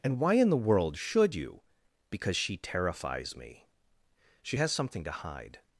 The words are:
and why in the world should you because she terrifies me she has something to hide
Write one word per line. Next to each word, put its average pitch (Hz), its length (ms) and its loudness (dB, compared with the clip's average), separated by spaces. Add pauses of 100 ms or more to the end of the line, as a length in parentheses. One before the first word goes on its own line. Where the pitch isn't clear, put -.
and 131 160 0
why 165 140 4
in 240 160 6
the 160 80 6
world 101 400 4
should 208 380 2
you 69 280 -8 (480)
because - 260 -4
she - 200 -4
terrifies 76 800 -4
me 60 300 -18 (760)
she - 160 -4
has 151 160 0
something 120 320 -4
to 78 60 -6
hide 71 500 -12 (200)